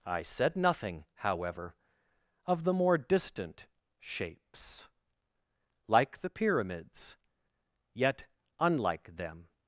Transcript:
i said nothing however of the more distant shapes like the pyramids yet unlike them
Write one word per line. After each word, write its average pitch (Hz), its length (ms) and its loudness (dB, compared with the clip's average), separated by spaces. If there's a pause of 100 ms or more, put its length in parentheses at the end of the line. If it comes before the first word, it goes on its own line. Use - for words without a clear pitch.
i 87 180 -2
said 135 320 0
nothing 123 600 0
however 87 600 -4 (680)
of 175 180 0
the 185 100 2
more 180 240 4
distant 123 680 -2 (320)
shapes - 880 -12 (1000)
like 117 340 4
the 180 100 -6
pyramids 104 880 -4 (760)
yet 131 340 0 (320)
unlike 107 580 0
them 85 320 -8 (200)